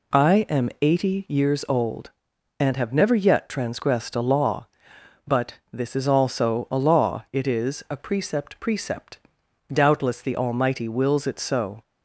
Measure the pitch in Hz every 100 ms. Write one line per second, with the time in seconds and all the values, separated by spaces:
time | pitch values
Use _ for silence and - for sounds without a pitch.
0 | _ 139 147 202 214 147 120 - 147 175
1 | 190 190 - 143 143 143 - 127 117 -
2 | - _ _ _ _ _ 139 131 113 135
3 | 214 233 196 139 - - 120 117 143 120
4 | - 120 120 139 127 98 - _ - -
5 | - _ - 135 120 - _ 120 120 135
6 | 135 135 131 - 117 113 - 135 143 165
7 | 107 107 - 135 127 117 123 147 - 143
8 | - 202 - 147 - - - 208 - -
9 | _ - _ _ _ _ _ 139 143 151
10 | 131 117 - 120 123 120 131 135 117 117
11 | 135 143 131 - - 127 101 104 _ _